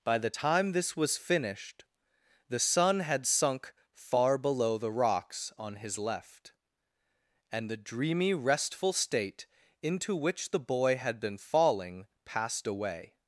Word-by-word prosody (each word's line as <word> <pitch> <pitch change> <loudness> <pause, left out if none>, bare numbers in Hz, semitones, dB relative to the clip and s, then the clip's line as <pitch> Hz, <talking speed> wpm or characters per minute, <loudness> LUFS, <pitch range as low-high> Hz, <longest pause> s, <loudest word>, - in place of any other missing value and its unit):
By 115 0 +3
the 115 0 -2
time 175 - +2
this 180 0 0
was 150 -2 +2
finished 140 - -2 0.7
the 120 - -2
sun 185 +8 +5
had 140 -7 -1
sunk 135 -4 +3 0.2
far 130 +2 +2
below 120 -5 +1
the 110 0 -3
rocks 115 -6 -1
on 105 -1 -9
his 105 -1 -6
left, 105 - -7 1.0
and 110 0 -4
the 115 - -5
dreamy, 160 - 0
restful 150 +5 +1
state 100 - -1 0.4
into 185 +5 -2
which 170 +3 -2
the - - +1
boy 130 0 +1
had 115 -4 -4
been 105 -2 -4
falling 95 - +1 0.2
passed 110 +1 -3
away. 100 +1 -6
130 Hz, 140 wpm, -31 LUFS, 110-160 Hz, 1.0 s, sun